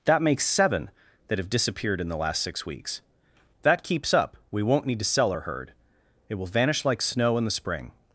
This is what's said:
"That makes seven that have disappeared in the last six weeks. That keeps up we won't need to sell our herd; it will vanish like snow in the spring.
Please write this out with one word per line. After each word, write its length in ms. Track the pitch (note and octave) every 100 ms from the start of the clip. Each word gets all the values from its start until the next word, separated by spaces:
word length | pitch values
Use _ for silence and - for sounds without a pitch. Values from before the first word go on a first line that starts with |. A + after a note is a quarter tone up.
"That 160 | - D#3
makes 240 | D#3+ C3+
seven 440 | - - F#3+ F#2 - _ _ _ -
that 100 | G2
have 120 | F#2+
disappeared 520 | A#2+ - G#2 A2 F#2
in 80 | E2+
the 80 | D#2+
last 240 | D#2 D#2+
six 240 | F2+ -
weeks. 360 | F2 C#2 - - _ _ _ _ _ _
That 200 | D3 E3+
keeps 320 | - E3 -
up 220 | E3+ D#2 - _
we 120 | G#2
won't 240 | G#2+ C#3+ D3
need 120 | A2+
to 60 |
sell 280 | G#2+ - A2+
our 100 | E2
herd; 320 | E2+ C2 B1+ _ _ _ _ _ _
it 60 |
will 120 | G#2 F#2
vanish 380 | A2+ C3 D3+
like 160 | C#3 A#2
snow 360 | - B2 A#2+ A#2
in 80 |
the 60 | A2+
spring. 420 | - - D#2+ B1 - _